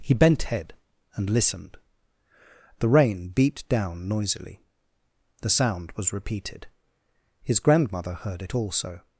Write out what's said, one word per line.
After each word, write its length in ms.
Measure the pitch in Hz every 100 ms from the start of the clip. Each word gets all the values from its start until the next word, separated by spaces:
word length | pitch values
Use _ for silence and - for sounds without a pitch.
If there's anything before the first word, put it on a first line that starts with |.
He 120 | -
bent 300 | 123 160 151
head 320 | - 110 80 - _ _ _ -
and 120 | 98
listened. 500 | 117 - 90 85 - _ _ _ _ _ _ _ - _ _
The 80 | 113
rain 400 | 143 131 95 90
beat 360 | 107 139 - -
down 400 | 117 95 85 90
noisily. 520 | 107 104 - 95 92 _ _ _ _ _ _ _ _
The 80 | 107
sound 420 | - 123 90 85
was 220 | - 95
repeated. 520 | 101 - 107 - - - _ _ _ _ _ _ _
His 180 | - 117
grandmother 540 | 147 160 123 92 90
heard 280 | 87 107 90
it 120 | 95
also. 480 | 127 104 - 95 85 _